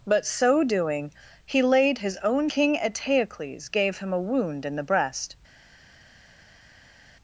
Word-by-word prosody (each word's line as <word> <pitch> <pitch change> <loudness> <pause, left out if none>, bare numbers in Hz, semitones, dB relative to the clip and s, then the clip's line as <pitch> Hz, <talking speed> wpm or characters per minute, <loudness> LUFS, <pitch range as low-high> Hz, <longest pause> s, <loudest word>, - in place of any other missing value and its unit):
But 210 0 +2
so 260 +5 +3
doing 155 - -2 0.3
he 270 - +2
laid 260 +1 +4
his 200 -2 -5
own 270 +9 +1
King 290 0 +2
Eteocles 215 - -2
gave 195 0 0
him 195 -1 -7
a 180 - -1
wound 180 - -3
in 145 0 -6
the 150 - -5
breast. 140 -6 -1
205 Hz, 135 wpm, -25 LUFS, 160-265 Hz, 0.3 s, laid